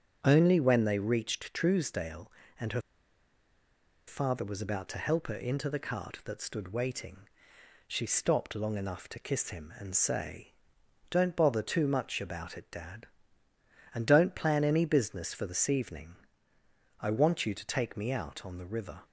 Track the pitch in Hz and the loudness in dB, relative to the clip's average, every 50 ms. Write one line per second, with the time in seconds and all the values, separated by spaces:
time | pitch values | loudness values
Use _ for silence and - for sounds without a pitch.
0 | _ _ _ _ - 135 143 156 170 175 185 170 131 127 127 120 110 104 104 104 | _ _ _ _ 4 6 8 8 8 8 6 6 6 6 6 6 6 4 2 2
1 | 98 110 120 117 110 - - - - - _ - - 175 196 190 143 - - 92 | 2 2 0 0 0 -2 -6 -6 -8 -12 _ 0 2 2 2 2 0 -2 -4 -6
2 | 82 80 80 80 92 - _ - - - _ - 120 110 107 120 - _ _ _ | -6 -6 -8 -10 -12 -16 _ -20 -20 -20 _ -6 -6 -4 -4 -4 -6 _ _ _
3 | _ _ _ _ _ _ _ _ _ _ _ _ _ _ _ _ _ _ _ _ | _ _ _ _ _ _ _ _ _ _ _ _ _ _ _ _ _ _ _ _
4 | _ - - - 143 131 127 123 120 104 104 90 92 95 104 95 92 - - 98 | _ -18 -4 -2 0 0 0 -2 -2 -6 -4 -6 -4 -4 -4 -4 -6 -8 -8 -6
5 | - - 156 165 - - 107 104 113 123 135 143 - 147 143 139 - - 127 101 | 0 0 0 0 0 -4 -6 -4 -4 -4 -4 -2 -2 -4 -4 -4 -4 -4 -6 -6
6 | 85 - - - - - 104 - - - - 110 95 92 98 120 123 131 123 - | -6 -8 -12 -12 -10 -10 -10 -8 -8 -8 -6 -6 -6 -4 -4 -2 -2 -2 -4 -8
7 | - 95 95 98 - _ _ _ _ _ - - - - - _ _ _ - - | -12 -12 -16 -18 -20 _ _ _ _ _ -20 -20 -20 -20 -20 _ _ _ -6 -6
8 | 120 - - - - - 160 123 - - - 104 107 107 107 101 98 98 90 - | -4 -2 -2 0 2 2 2 2 0 -4 -6 -4 -2 -2 -2 -2 -4 -4 -6 -8
9 | - - - 131 _ - 143 127 - - 92 85 76 73 - - 101 95 92 - | -10 -12 -14 -12 _ -4 -4 -4 -4 -6 -8 -10 -12 -14 -14 -12 -10 -4 -2 -2
10 | - - 127 - 87 80 80 82 - - _ _ _ _ _ _ _ _ _ _ | 0 0 -2 -4 -4 -8 -12 -14 -18 -20 _ _ _ _ _ _ _ _ _ _
11 | _ - - 180 185 180 165 - 165 143 117 110 104 - - 170 151 139 139 127 | _ -2 0 2 2 2 2 4 4 4 4 2 -2 0 0 2 2 2 2 0
12 | - - - - 104 85 90 82 85 85 - - - _ - 87 85 85 92 110 | -2 -4 -6 -8 -6 -6 -6 -8 -8 -10 -12 -14 -14 _ -12 -12 -12 -12 -14 -16
13 | - - _ _ _ _ _ _ _ _ _ _ _ _ _ - - - - 117 | -16 -20 _ _ _ _ _ _ _ _ _ _ _ _ _ -20 -20 -8 -6 -4
14 | 113 113 143 156 180 180 - - - 156 151 147 147 147 151 160 170 151 160 139 | 6 8 8 8 8 6 0 -2 0 2 2 4 4 4 4 4 4 4 4 2
15 | 107 - - 92 85 - - - 107 90 90 - - - 143 135 117 - 82 73 | 2 2 -6 -8 -8 -8 -6 -6 -6 -6 -2 -2 0 0 0 -2 -2 -4 -10 -14
16 | 78 80 87 - _ _ _ _ _ _ _ _ _ _ _ _ _ _ _ _ | -14 -16 -20 -20 _ _ _ _ _ _ _ _ _ _ _ _ _ _ _ _
17 | - 107 110 113 143 165 175 - - 113 98 - - - - 135 120 - - 104 | -2 -2 4 4 4 4 4 2 -2 -4 -4 -4 -6 -4 -2 -2 -2 -2 -4 -6
18 | 104 120 135 117 82 73 - - - 95 90 90 90 92 107 113 101 - 78 90 | -4 -2 -2 -4 -4 -6 -10 -12 -12 -10 -10 -10 -8 -6 -6 -6 -6 -6 -12 -14
19 | - _ | -16 _